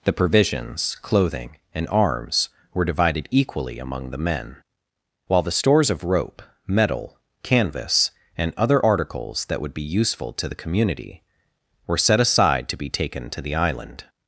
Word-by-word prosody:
The -, -, +2 dB
provisions, 100 Hz, +2 st, +1 dB
clothing, 80 Hz, -, -1 dB, 0.2 s
and 80 Hz, +1 st, -4 dB
arms 90 Hz, -, +1 dB, 0.2 s
were 90 Hz, -, 0 dB
divided 80 Hz, -2 st, 0 dB
equally 130 Hz, -, -1 dB
among 65 Hz, 0 st, -8 dB
the 65 Hz, -, -8 dB
men, 80 Hz, -2 st, -4 dB, 0.7 s
while 90 Hz, -1 st, +4 dB
the 85 Hz, -, -5 dB
stores 145 Hz, -, +5 dB
of -, -, -3 dB
rope, 90 Hz, 0 st, -2 dB, 0.2 s
metal, 105 Hz, +2 st, 0 dB, 0.3 s
canvas, 110 Hz, -, +3 dB, 0.3 s
and 85 Hz, -1 st, -2 dB
other 130 Hz, +4 st, +3 dB
articles 105 Hz, -3 st, 0 dB
that -, -, -4 dB
would 75 Hz, -2 st, -7 dB
be 75 Hz, -, -7 dB
useful 95 Hz, +10 st, -1 dB
to -, -, -4 dB
the -, -, -9 dB
community 95 Hz, +1 st, -3 dB, 0.6 s
were 85 Hz, -, -1 dB
set 105 Hz, +7 st, +5 dB
aside 120 Hz, -, +4 dB
to -, -, -3 dB
be 70 Hz, -, -7 dB
taken -, -, -5 dB
to -, -, -7 dB
the 75 Hz, +2 st, -5 dB
island. 80 Hz, 0 st, -3 dB
85 Hz, 155 wpm, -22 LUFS, 75-105 Hz, 0.7 s, stores